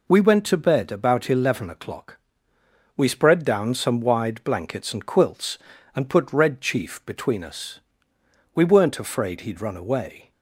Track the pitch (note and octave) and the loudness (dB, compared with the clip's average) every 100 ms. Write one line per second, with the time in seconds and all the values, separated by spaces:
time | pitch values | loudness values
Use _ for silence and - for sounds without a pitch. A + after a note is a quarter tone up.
0 | _ F#3+ G#3 G#3 G#3 F3 E3+ D3 F#2+ G#2 | _ 4 6 4 2 0 2 2 -2 -2
1 | B2 B2 - C3 C3 B2 F#2+ D2+ - D2+ | 0 0 0 0 0 -2 -6 -12 -12 -14
2 | - - _ _ _ _ _ _ _ - | -16 -20 _ _ _ _ _ _ _ -2
3 | C3 - D3+ F3 C#3 G#2 A2 B2 - A#2+ | -2 4 4 4 0 -2 -4 -4 -2 -2
4 | A#2 A#2 A2+ A2+ - A2 D#2+ G2+ - G#2+ | 0 0 0 -6 -6 -6 -6 -10 -10 -10
5 | - - D#3 - - - - - _ - | 0 2 2 0 -12 -12 -18 -20 _ -8
6 | C3 F3+ C3+ C#3 D#3 C3+ - B2 - - | 0 0 0 2 2 0 -6 -6 -6 -14
7 | - - - G#2+ D#2+ - - - _ _ | -14 -6 -4 -4 -8 -14 -16 -18 _ _
8 | _ _ _ _ _ - F3 G3+ E3 - | _ _ _ _ _ 0 6 6 6 -2
9 | G#2 - G2 F2+ - F2 G#2+ F2+ F2+ C3 | -8 -4 -4 -6 -10 -8 -10 -10 -6 -6
10 | - - _ _ | -6 -16 _ _